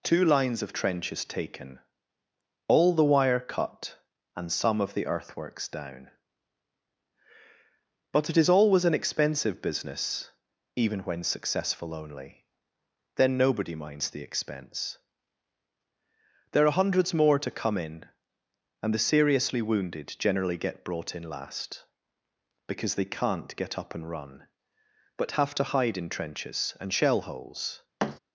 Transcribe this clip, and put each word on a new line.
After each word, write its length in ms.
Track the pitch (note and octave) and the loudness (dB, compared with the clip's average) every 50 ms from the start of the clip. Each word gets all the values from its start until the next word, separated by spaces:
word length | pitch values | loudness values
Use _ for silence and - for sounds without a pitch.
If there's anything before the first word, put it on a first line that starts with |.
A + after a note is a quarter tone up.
| _ | _
Two 220 | - E3 F3+ F#3 | 2 4 4 6
lines 380 | E3 D3 C#3 C3+ B2+ A#2+ G#2 G#2+ | 6 6 6 4 2 0 -2 -4
of 100 | F#2+ - | -4 -4
trenches 500 | - - G2 F#2 F2+ - - E2 - - | -2 -2 0 -2 -2 -4 -6 -6 -8 -8
taken, 560 | - - F#2 E2 D2+ - - C2+ C2+ C2 - _ _ _ _ _ _ _ _ _ _ _ _ _ _ _ _ _ | -6 -4 -6 -6 -6 -8 -14 -14 -14 -14 -18 _ _ _ _ _ _ _ _ _ _ _ _ _ _ _ _ _
all 280 | - A#2+ D3+ E3+ F3+ E3+ | 4 6 6 6 6 6
the 100 | D#3 D3+ | 4 4
wire 340 | D3 C#3+ C#3 C3+ C3 B2 B2 | 6 6 6 6 4 2 2
cut, 600 | B2 - - - D2+ - - _ - - - _ _ _ _ _ _ _ _ | -2 -4 -2 -2 -2 -2 -4 _ -14 -14 -14 _ _ _ _ _ _ _ _
and 160 | F2+ F2 E2+ | -8 -6 -4
some 300 | - - - A2+ A2 G#2+ | -4 0 2 2 2 2
of 140 | G2+ F#2+ - | 0 0 0
the 120 | G#2 D#2+ | -2 -2
earthworks 640 | C#2+ E2+ E2+ - - - - D#2 D2+ - - - | 0 -2 -4 -4 -10 -10 -10 -10 -10 -10 -10 -10
down; 420 | - - D#2 D2 C#2 C2 C2 C2+ - _ _ _ _ _ _ _ _ _ _ _ _ _ _ _ _ _ _ _ _ _ _ _ _ - - - - _ _ _ _ _ _ _ _ _ _ _ _ | -8 -8 -8 -8 -10 -12 -14 -18 -20 _ _ _ _ _ _ _ _ _ _ _ _ _ _ _ _ _ _ _ _ _ _ _ _ -20 -20 -20 -20 _ _ _ _ _ _ _ _ _ _ _ _
but 200 | - D3+ D3 - | 0 0 0 4
it 80 | D3+ | 4
is 100 | E3 D#3 | 4 6
always 380 | E3+ F3+ F#3+ G#3+ G#3+ F#3+ F3+ E3+ | 8 8 8 8 6 6 4 4
an 80 | F3 D#3+ | 4 2
expensive 680 | A#2+ - - - - D3+ D3+ D#3 - - A2+ F2+ - | 2 -2 -2 2 2 2 2 2 0 -2 -2 -2 -2
business 680 | - F2 D2+ - - C#2 C#2 - - - - - - - _ _ _ _ _ _ _ _ _ | -4 -4 -4 -4 -8 -8 -8 -6 -6 -6 -6 -8 -10 -14 _ _ _ _ _ _ _ _ _
even 260 | B2 A#2 G#2 G#2+ G2 | 0 0 0 0 -4
when 220 | F#2+ G2 E2+ E2+ | -4 -4 -6 -4
successful 720 | E2+ - - - - - - F2 E2 - - - E2+ E2 D#2+ | -4 -6 -6 -4 -4 -4 -4 -2 -2 -4 -6 -6 -6 -8 -8
only 520 | D#2+ D#2 D2+ D2 C#2 C2+ C#2 - _ _ _ _ _ _ _ _ _ _ _ _ _ _ _ _ | -8 -8 -10 -12 -12 -12 -14 -16 _ _ _ _ _ _ _ _ _ _ _ _ _ _ _ _
then 200 | - C3 C3 C3 | 2 2 2 4
nobody 400 | B2+ C3 C3+ B2+ G#2+ F#2+ - E2 | 4 4 4 4 0 -2 -4 -4
minds 360 | D#2 D2+ D2+ C#2+ D2 - - | -8 -8 -10 -8 -6 -8 -6
the 100 | - D2 | -6 -10
expense. 760 | C#2+ - - - - - C#2+ C2+ C2+ - - - - - - _ _ _ _ _ _ _ _ _ _ _ _ _ _ _ _ _ _ _ _ _ _ _ _ _ _ _ _ _ _ _ | -10 -6 -8 -8 -6 -6 -10 -12 -12 -12 -10 -10 -10 -10 -10 _ _ _ _ _ _ _ _ _ _ _ _ _ _ _ _ _ _ _ _ _ _ _ _ _ _ _ _ _ _ _
There 140 | - D3 D3+ | 2 4 4
are 60 | D3+ | 6
hundreds 400 | C#3+ F3+ F#3+ G3 F3+ F#3 F3+ - | 4 4 2 4 4 2 2 2
more 260 | - D#3+ D3+ D3+ D3 | 2 4 6 6 6
to 120 | C3+ - B2 | 4 2 -4
come 260 | - - - A2+ G#2+ | -6 -2 -2 0 0
in, 300 | F#2+ E2 D#2 D#2+ E2 - - _ _ _ _ _ _ _ _ _ _ _ _ _ _ | 0 -4 -4 -8 -12 -16 -20 _ _ _ _ _ _ _ _ _ _ _ _ _ _
and 120 | - A2 G#2+ | -2 -2 0
the 40 | |
seriously 600 | A2 - - D#3 D3+ D3+ D3 C#3+ B2+ - - - A#2+ | 0 0 2 4 4 4 4 4 2 0 0 -2 -2
wounded 560 | A2 A2 A2 G2+ F#2 F2+ E2 D#2+ C#2+ - - | 0 2 2 0 0 -2 -6 -10 -10 -12 -10
generally 380 | _ - G#2 F#2+ G2 F#2+ F2+ F2 | _ 0 0 2 2 0 0 -2
get 300 | F2 - F#2 - - _ | -2 -4 -4 -6 -6 _
brought 280 | - F2 E2+ E2+ - - | -6 -4 -4 -6 -6 -8
in 100 | F2 E2 | -8 -8
last, 600 | D#2+ D2+ C#2 C2+ - - - - - - - - _ _ _ _ _ _ _ _ _ _ _ _ _ _ _ _ | -8 -8 -10 -10 -10 -10 -10 -10 -10 -12 -18 -18 _ _ _ _ _ _ _ _ _ _ _ _ _ _ _ _
because 280 | - G2 - - G2+ - | -8 -6 -4 -4 -4 -2
they 100 | - G2 | -2 -2
can't 500 | G2 - - B2+ A2+ F#2+ F2 D2 - - | -4 -2 -2 0 0 0 -2 -4 -10 -8
get 200 | - F#2+ - - | -8 -6 -6 -6
up 160 | F#2+ F2+ _ - | -8 -8 _ -8
and 140 | E2+ D#2+ | -8 -8
run, 400 | D#2+ E2 D#2 C#2+ C#2 C2+ C#2+ - _ _ _ _ _ _ _ _ _ _ _ _ _ _ | -6 -8 -8 -10 -12 -16 -20 -20 _ _ _ _ _ _ _ _ _ _ _ _ _ _
but 140 | - A2+ - | -4 -4 0
have 220 | - - C#3+ C#3 - | 2 2 2 2 2
to 80 | - C3+ | -2 -2
hide 340 | - - C3+ B2+ A#2 G2+ | 0 2 0 2 2 0
in 100 | F#2 F2 | -2 -6
trenches 680 | D#2+ - - E2 D2+ D2 - - B1+ - - - - - - | -6 -6 -6 -6 -6 -8 -10 -10 -8 -6 -6 -6 -6 -6 -8
and 140 | G2 G2 - | -8 -4 -2
shell 280 | - D3 C#3 B2+ G#2 | 0 2 2 2 2
holes. 600 | E2+ F2+ D2+ B1+ B1+ A#1+ - - - - - - _ _ _ _ - C#3+ C#3+ - _ _ | -2 -4 -10 -10 -12 -14 -12 -10 -10 -10 -10 -12 _ _ _ _ -6 -6 -6 -14 _ _